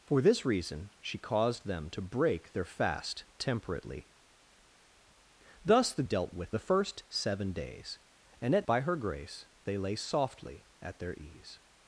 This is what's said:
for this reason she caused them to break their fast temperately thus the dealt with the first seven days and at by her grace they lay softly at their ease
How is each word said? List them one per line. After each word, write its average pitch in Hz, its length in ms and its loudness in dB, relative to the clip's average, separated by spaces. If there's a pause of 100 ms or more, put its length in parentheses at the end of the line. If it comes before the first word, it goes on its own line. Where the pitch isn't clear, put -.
for 139 180 4
this 220 240 6
reason 95 540 0
she - 180 -8
caused 117 480 2
them 85 260 -4
to - 100 -6
break 117 520 0
their 92 120 -2
fast - 600 -4 (120)
temperately 95 720 -4 (1600)
thus 233 300 6
the 147 100 0
dealt 95 300 0
with 85 240 -4
the 110 80 0
first - 500 0
seven 98 440 -2
days - 460 -8 (420)
and 123 140 4
at - 120 2
by 120 140 4
her 165 160 0
grace 78 500 -6 (180)
they 101 140 -2
lay 98 180 -2
softly - 720 -4 (160)
at - 160 -10
their 90 160 -6
ease - 460 -16 (280)